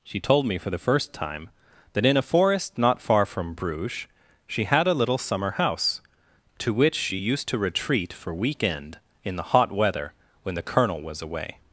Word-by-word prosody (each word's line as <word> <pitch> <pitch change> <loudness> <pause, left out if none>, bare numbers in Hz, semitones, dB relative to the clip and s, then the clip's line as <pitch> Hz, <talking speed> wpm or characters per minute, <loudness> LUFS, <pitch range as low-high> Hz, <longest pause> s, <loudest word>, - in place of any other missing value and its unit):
She 100 - -6
told 135 +8 +4
me 95 - -1
for - - -7
the - - -3
first - - +1
time, 75 0 -7 0.4
that - - +1
in 135 +1 +6
a - - +5
forest 185 +6 +2
not 120 +1 +4
far 105 -3 +4
from 85 -3 -7
Bruges 85 -3 -5 0.4
she 110 - -2
had 155 - +4
a 180 - +4
little 125 -1 +1
summer 100 -4 -2
house, - - +1 0.6
to 115 - -1
which 150 +7 +4
she 95 - -1
used 120 +9 -2
to 125 - -1
retreat 100 - -1
for 85 - -9
week 120 - -2
end 80 -5 -3 0.2
in 95 - -6
the 85 - -5
hot 125 +5 +4
weather 100 -1 -1 0.3
when - - -5
the - - -5
Colonel - - +1
was 80 0 -9
away. 80 0 -8
105 Hz, 200 wpm, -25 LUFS, 85-130 Hz, 0.6 s, in